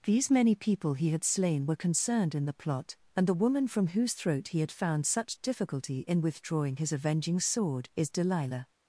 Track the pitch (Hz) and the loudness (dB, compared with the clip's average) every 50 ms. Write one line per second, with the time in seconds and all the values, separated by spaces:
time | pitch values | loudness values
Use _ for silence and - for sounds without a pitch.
0 | - - 208 247 269 - 277 254 240 226 214 - - 220 202 - - 156 139 135 | 2 2 2 2 4 4 4 6 6 4 4 2 2 0 0 2 0 -2 0 2
1 | 165 160 156 160 - - - 196 185 175 160 143 139 147 160 - - 175 160 - | 2 0 2 0 0 0 0 2 2 2 2 0 0 0 -2 0 0 0 2 2
2 | - - 233 226 196 156 147 147 143 143 - - - 160 139 131 131 - - _ | 0 0 0 2 0 0 0 0 -2 -2 -4 -4 -4 -4 -4 -4 -6 -10 -16 _
3 | - _ _ 190 185 180 185 170 214 240 269 285 277 233 - 220 190 165 175 214 | -20 _ _ 2 2 2 4 2 2 2 2 2 0 0 0 0 0 2 2 0
4 | 247 233 - - - 185 151 135 - - - 160 156 156 - - 190 170 156 151 | 0 0 -2 -2 0 0 0 0 -2 -2 -2 -2 -2 -2 -2 -4 -2 0 0 0
5 | 147 - - 233 226 - - _ - 262 247 - 208 - - 135 - - 135 131 | 0 0 -2 -2 -2 -4 -10 _ -4 -6 -2 -2 -4 -4 -4 -6 -4 -4 -6 -6
6 | - - 175 175 156 160 151 - - - 165 156 147 139 131 143 160 147 156 139 | -2 0 0 2 2 0 -2 -4 -6 -4 -2 0 0 -2 -2 -2 -2 -2 -2 -2
7 | 139 151 151 160 147 165 175 180 - - - 240 208 160 135 127 127 - _ - | 0 0 0 0 0 0 -2 0 0 -2 -2 -2 -2 -2 -2 -4 -6 -6 _ -2
8 | 160 139 - 175 175 185 190 170 143 127 127 127 131 _ _ _ _ | -2 -2 0 -2 0 0 0 0 -2 -4 -4 -6 -8 _ _ _ _